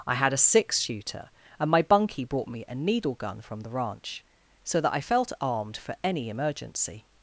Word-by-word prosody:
I - - +1
had 135 +1 +3
a - - -1
six 215 +11 +7
shooter, 110 -4 -5 0.3
and 150 0 0
my 165 +1 +6
bunkie 205 -10 +3
brought 135 +2 -4
me 115 -1 -10
a - - -12
needle 165 - -1
gun 105 -3 -9
from 110 -1 -12
the 115 - -13
ranch, 120 -4 -6 0.4
so - - 0
that - - +1
I 145 - -1
felt 245 - 0
armed 110 -5 -3
for - - -9
any 155 -11 -2
emergency. 120 -3 -4
135 Hz, 200 wpm, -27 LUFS, 115-165 Hz, 0.4 s, six